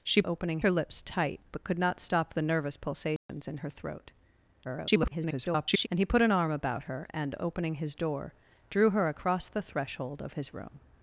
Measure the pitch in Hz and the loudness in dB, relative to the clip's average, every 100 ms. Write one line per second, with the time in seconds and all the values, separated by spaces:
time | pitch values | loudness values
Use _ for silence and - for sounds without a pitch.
0 | - 208 185 170 175 160 196 175 - - | 4 4 4 -2 -2 2 2 2 0 -4
1 | - - 151 - - - - 175 180 - | -4 -2 -2 -2 -12 -10 -4 2 2 0
2 | - 175 160 - 156 165 143 - - 139 | 2 2 2 0 2 2 0 -4 -6 -4
3 | 160 156 - 143 143 147 151 - 156 - | -2 -4 -6 -10 -8 -8 -8 -8 -10 -10
4 | - _ _ _ _ _ 131 131 - 196 | -14 _ _ _ _ _ -8 -6 2 2
5 | 160 156 160 139 180 160 - - - 175 | 2 0 -2 -2 0 0 2 0 0 2
6 | 196 240 226 226 160 151 139 117 - 131 | 4 6 6 6 4 2 0 -2 -4 -6
7 | - 156 143 - 170 170 165 147 156 - | -6 -4 -4 -2 -4 -2 -2 -2 -4 -2
8 | 165 143 - - _ _ _ 196 220 208 | -2 -2 -6 -14 _ _ _ 4 4 4
9 | 165 143 185 180 - - - 147 139 - | 0 0 0 0 0 -4 -4 -4 -4 -6
10 | 127 143 131 - 139 - - 139 - - | -6 -6 -8 -6 -8 -10 -14 -16 -20 -20